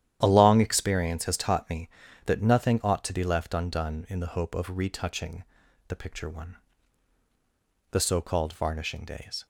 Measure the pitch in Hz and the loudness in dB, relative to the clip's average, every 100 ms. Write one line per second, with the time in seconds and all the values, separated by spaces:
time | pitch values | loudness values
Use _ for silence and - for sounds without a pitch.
0 | _ _ 107 101 104 110 107 - - 95 | _ _ 6 10 10 8 4 0 0 0
1 | 85 85 - 85 - 87 - 82 85 - | -2 -4 -4 -4 0 -2 -2 -8 -8 -18
2 | - - - 104 107 120 - 117 101 95 | -20 -10 -4 0 4 4 4 0 0 -2
3 | - 92 90 85 - 85 87 85 78 78 | -2 -4 0 0 0 -4 -2 -4 -4 -6
4 | 87 95 85 90 82 - 87 92 95 - | -6 -6 -4 -4 -4 -4 -6 -4 -4 -4
5 | 90 - 85 85 - _ _ _ _ - | -8 -6 -10 -12 -18 _ _ _ _ -10
6 | - - 85 80 82 87 _ _ _ _ | -10 -10 -10 -10 -14 -16 _ _ _ _
7 | _ _ _ _ _ _ _ _ _ 98 | _ _ _ _ _ _ _ _ _ -2
8 | - 87 - 87 78 - 80 78 80 78 | 0 -2 0 -2 -2 -4 -4 -4 -8 -10
9 | 76 - - - | -12 -14 -12 -12